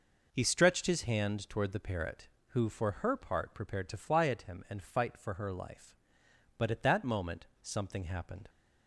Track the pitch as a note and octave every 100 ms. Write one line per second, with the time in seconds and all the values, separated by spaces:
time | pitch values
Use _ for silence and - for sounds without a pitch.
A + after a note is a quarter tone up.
0 | _ _ _ - A#2+ - F3+ F3+ - E3+
1 | - A2 G2+ G#2 - A2 G2+ G#2 - F2
2 | D#2+ - - _ _ B2 A2+ - G#2+ -
3 | A3 C4+ - F2+ - - G2+ G2 F#2 G#2+
4 | - D#3 D#3+ A#2+ - F#2 - G#2 - -
5 | A#2+ - - F#2 G2+ F#2 E2+ - - -
6 | _ _ _ _ _ - A2+ A2+ B2+ F#3+
7 | C3+ G#2+ F2 E2+ - _ - A2 G2 G2+
8 | E2+ F#2 - F#2 F#2+ _ _ _